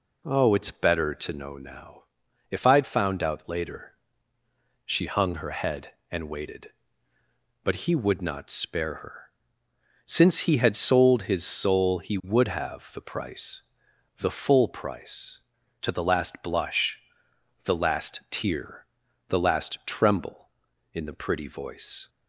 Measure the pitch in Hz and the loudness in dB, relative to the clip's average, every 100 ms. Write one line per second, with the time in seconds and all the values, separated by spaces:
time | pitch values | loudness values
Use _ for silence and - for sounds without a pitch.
0 | _ _ 156 139 123 101 - - 87 85 | _ _ -2 4 6 4 0 2 2 4
1 | 78 71 - 73 69 69 67 67 - - | 0 -4 -8 -8 -10 -12 -14 -16 -18 -20
2 | _ _ _ _ _ 95 123 143 139 120 | _ _ _ _ _ 0 4 4 4 0
3 | 98 92 80 76 - 85 82 - - _ | 0 0 -2 -4 -6 -4 -4 -8 -18 _
4 | _ _ _ _ _ _ _ _ - - | _ _ _ _ _ _ _ _ -8 -6
5 | 82 - 95 82 78 71 87 73 - _ | -2 0 0 -2 -8 -4 -4 -6 -12 _
6 | _ 87 78 76 76 - - _ _ _ | _ -8 -6 -8 -10 -12 -18 _ _ _
7 | _ _ _ _ _ _ - 92 - 165 | _ _ _ _ _ _ -4 -2 0 2
8 | 101 90 87 71 - - - 85 80 71 | 2 0 -2 -6 -4 -2 -2 -4 -4 -6
9 | - - - _ _ _ _ _ _ _ | -14 -18 -20 _ _ _ _ _ _ _
10 | - - 175 - - 135 120 107 - 127 | -4 6 6 6 2 4 4 4 4 6
11 | 127 123 104 92 - - 98 95 92 92 | 6 4 0 -2 0 0 2 2 2 0
12 | - 101 92 113 113 87 67 65 - - | -2 -6 0 2 2 -2 -8 -10 -14 -16
13 | - - 64 - - - _ _ _ _ | -10 -10 -8 -2 -2 -2 _ _ _ _
14 | _ _ 95 - - 139 113 - 73 60 | _ _ -4 -4 4 4 4 -2 -10 -10
15 | - - - - _ _ _ _ - 90 | -10 -10 -10 -16 _ _ _ _ -4 -2
16 | 87 90 85 - 87 85 76 - - - | 2 2 0 -6 -2 -2 -2 -2 -4 -6
17 | _ _ _ _ _ _ - 87 85 76 | _ _ _ _ _ _ -2 0 0 0
18 | - - _ - 101 76 - - _ _ | -4 -8 _ -4 -2 -4 -8 -18 _ _
19 | _ _ _ 92 87 78 - - - - | _ _ _ 2 2 0 -2 -6 -8 2
20 | 107 98 - - _ _ _ _ _ 90 | 4 4 -2 -16 _ _ _ _ _ -8
21 | 76 73 - 78 73 - 69 64 - - | -8 -8 -4 -4 -6 -10 -12 -10 -10 -10
22 | - _ | -12 _